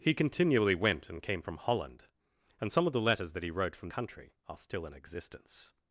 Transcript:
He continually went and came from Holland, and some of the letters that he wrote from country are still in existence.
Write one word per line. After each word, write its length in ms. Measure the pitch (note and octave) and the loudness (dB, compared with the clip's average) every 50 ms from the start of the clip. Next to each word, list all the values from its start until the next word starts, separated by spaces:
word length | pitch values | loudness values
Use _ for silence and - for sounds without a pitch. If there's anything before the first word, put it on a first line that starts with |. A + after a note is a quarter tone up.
| - | 2
He 120 | D#3+ D#3 | 2 2
continually 580 | - D#3 C#3 - - F3 E3+ C#3 A2+ G#2+ G2+ F#2+ | 4 2 0 2 2 4 6 6 6 6 6 4
went 380 | E2 G2+ G#2+ F2+ D2+ - - | 6 4 4 2 2 -4 -10
and 100 | E2+ D#2+ | -12 -8
came 220 | - - G2+ F2 - | -4 -4 -4 -4 -4
from 140 | - E2+ | -8 -10
Holland, 480 | D#2 - - A#2+ G#2 D2+ C2 B1 - - _ _ _ _ _ _ _ _ _ _ _ | -2 0 2 2 2 0 -6 -12 -20 -20 _ _ _ _ _ _ _ _ _ _ _
and 120 | A2+ G#2 | -4 0
some 160 | - E3 F3 | 2 2 2
of 60 | E3+ C3 | 4 2
the 60 | A#2+ | 2
letters 340 | A2 A#2 A2 - F#2+ E2 D#2+ | 4 4 2 2 0 -6 -6
that 100 | F2+ E2+ | -6 -6
he 80 | E2+ | -4
wrote 240 | D#2+ F#2 F#2+ E2+ - | -2 -2 -2 -2 -4
from 140 | - - E2+ | -8 -12 -8
country 420 | - - A#2+ - - - - - _ _ _ | -6 -6 -8 -8 -10 -18 -18 -20 _ _ _
are 100 | - D#2+ | -14 -12
still 300 | - - _ - F#2 E2 | -12 -10 _ -6 -6 -6
in 80 | D2+ C#2+ | -8 -12
existence. 800 | C#2 C2+ - D#2+ F2 - - - - _ - - - - - _ _ _ _ | -14 -16 -10 -10 -10 -10 -10 -14 -16 _ -14 -14 -14 -14 -16 _ _ _ _